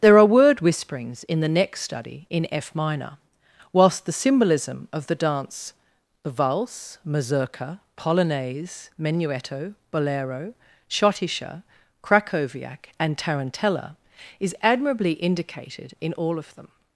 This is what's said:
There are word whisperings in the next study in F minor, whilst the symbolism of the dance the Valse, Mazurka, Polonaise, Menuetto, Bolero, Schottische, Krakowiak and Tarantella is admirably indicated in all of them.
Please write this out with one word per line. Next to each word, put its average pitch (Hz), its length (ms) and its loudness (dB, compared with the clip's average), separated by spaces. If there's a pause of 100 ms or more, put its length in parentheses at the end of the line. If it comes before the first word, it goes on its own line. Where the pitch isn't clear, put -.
There 214 160 10
are 214 80 10
word 254 360 6
whisperings 127 640 -2
in 160 160 0
the 160 60 0
next 165 360 0
study 120 480 -12
in 160 200 -2
F - 220 -8
minor, 151 440 -6 (540)
whilst 185 360 6
the 170 40 -4
symbolism 165 800 2
of 151 140 -8
the - 80 -4
dance 143 600 -4 (500)
the 143 80 -6
Valse, 143 760 -4
Mazurka, 143 760 -4 (160)
Polonaise, 160 920 -2 (100)
Menuetto, 156 760 -4 (160)
Bolero, 143 640 -4 (340)
Schottische, - 720 -2 (420)
Krakowiak 139 960 0
and 160 160 2
Tarantella 147 800 -2 (440)
is 185 240 -4
admirably 240 500 0
indicated 165 880 -4
in 160 120 -4
all 165 260 -4
of - 160 -16
them. - 140 -20 (260)